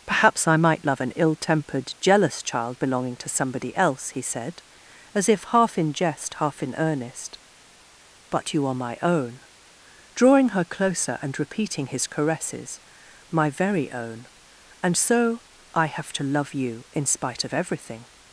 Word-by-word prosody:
"Perhaps 220 -5 +5
I 160 -1 +7
might 165 +2 +4
love 140 -3 0
an 125 - -3
ill 160 +2 +2
tempered, 155 -4 -2
jealous 190 -4 +4
child 120 +1 -4
belonging 125 -3 -2
to - - -12
somebody 130 -2 -2
else," 160 -8 +1
he 130 - -7
said, - - -6 0.5
as 205 -1 +2
if 220 -3 +4
half 235 -2 +4
in 160 -5 0
jest, 160 +1 -2
half 150 -2 -3
in 130 -5 -5
earnest; 145 -6 -4 0.9
"but - - -3
you 150 -3 +1
are 135 -1 -1
my 120 -2 -6
own," 140 -8 0 0.7
drawing 260 +1 +7
her 185 -4 0
closer 190 0 -1
and 140 -3 -6
repeating 155 - -4
his 125 0 -1
caresses, 155 0 -3 0.5
"my 155 -2 +2
very 180 -1 -1
own; 115 -1 -10 0.6
and 180 -1 +2
so 235 +1 +4 0.3
I 165 - +4
have 155 +1 -7
to 145 - -2
love 140 0 -2
you 125 -3 -5
in 155 -1 -2
spite - - 0
of - - -10
everything. 115 +1 -5
150 Hz, 160 wpm, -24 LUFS, 130-180 Hz, 0.9 s, I